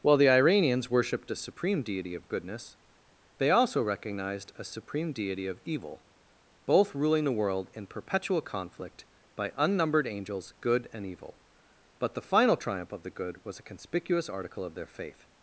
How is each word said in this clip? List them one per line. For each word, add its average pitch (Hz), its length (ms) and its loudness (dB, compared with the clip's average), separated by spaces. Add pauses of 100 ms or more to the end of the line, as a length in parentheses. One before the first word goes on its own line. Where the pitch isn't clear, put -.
While 147 160 6
the 139 120 8
Iranians 131 600 4
worshipped 123 400 0
a 107 60 -4
supreme 180 480 -4
deity 92 320 -4
of 82 120 -10
goodness, 98 500 -8 (600)
they 139 140 2
also 202 320 4
recognized 101 720 -4
a 104 80 -12
supreme 151 500 -6
deity 95 320 -4
of 92 180 -6
evil, 87 420 -6 (600)
both 185 300 4
ruling 156 280 2
the 143 80 2
world 98 440 0
in 104 100 -10
perpetual 185 560 -2
conflict - 640 -10 (300)
by 104 220 -4
unnumbered 156 500 2
angels, 101 540 -6
good 120 320 2
and 104 120 -8
evil; 87 360 -12 (580)
but 117 160 -2
the 123 60 -4
final 214 340 4
triumph 95 380 -6
of 85 100 -12
the 92 80 -8
good 90 320 -8
was 101 160 -10
a - 100 -20
conspicuous 170 600 -4
article 95 340 -8
of 82 120 -8
their 85 120 -8
faith. - 400 -12 (160)